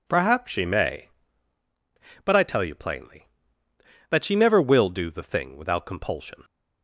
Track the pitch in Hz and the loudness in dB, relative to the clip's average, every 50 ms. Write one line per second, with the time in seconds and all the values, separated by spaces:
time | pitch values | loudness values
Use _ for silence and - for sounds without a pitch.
0 | _ _ - 175 175 208 240 247 - - - 104 90 87 95 107 87 65 67 - | _ _ 0 2 2 2 0 0 -2 -8 -4 -4 -2 0 2 2 0 0 -2 -8
1 | - _ _ _ _ _ _ _ _ _ _ _ _ _ _ _ _ _ _ _ | -16 _ _ _ _ _ _ _ _ _ _ _ _ _ _ _ _ _ _ _
2 | _ - - - _ - 196 202 185 - - 110 95 80 71 _ - 82 73 65 | _ -20 -20 -8 _ 2 2 2 2 2 -2 -2 -2 -4 -6 _ -8 -8 -8 -8
3 | 62 60 73 - _ _ _ _ _ _ _ _ _ _ _ _ _ _ _ _ | -10 -20 -20 -20 _ _ _ _ _ _ _ _ _ _ _ _ _ _ _ _
4 | _ _ 160 156 - - 196 208 226 233 220 196 147 123 139 127 104 92 90 92 | _ _ -4 -4 -2 0 2 2 4 4 4 4 4 6 4 4 4 2 0 -4
5 | 87 85 80 85 80 - - 90 65 65 65 71 80 87 87 87 - - 95 85 | -6 -6 -6 -10 -10 -4 -4 -4 -4 -6 -14 -10 -4 -2 -2 -2 -4 -8 -12 -10
6 | - - 87 73 - - - - - _ _ _ _ _ _ _ | -8 -8 -8 -8 -10 -16 -20 -20 -20 _ _ _ _ _ _ _